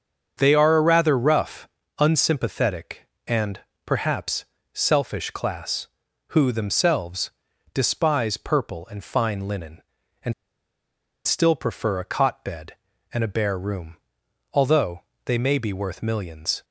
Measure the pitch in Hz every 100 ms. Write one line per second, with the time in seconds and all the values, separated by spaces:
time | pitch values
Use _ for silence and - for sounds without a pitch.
0 | _ _ _ - 139 147 156 160 160 165
1 | 156 135 131 151 90 - - _ _ -
2 | 151 160 - 147 117 - 117 87 - -
3 | _ _ - 117 104 98 _ _ - 127
4 | 156 117 - - - _ _ - - 147
5 | 135 95 - - 107 87 - - - _
6 | _ _ _ 160 135 110 104 - 175 135
7 | 87 90 - _ _ _ _ - 123 -
8 | 160 143 113 - - 147 - 85 87 101
9 | - 127 113 98 98 101 80 82 _ _
10 | _ _ 120 - _ _ _ _ _ _
11 | _ _ - - 165 160 120 - 110 95
12 | 92 - 135 - - 80 78 - _ _
13 | _ 120 110 110 104 95 98 98 82 85
14 | _ _ _ _ _ 139 131 151 98 87
15 | _ _ - 120 131 143 107 95 98 -
16 | 110 110 90 78 78 - _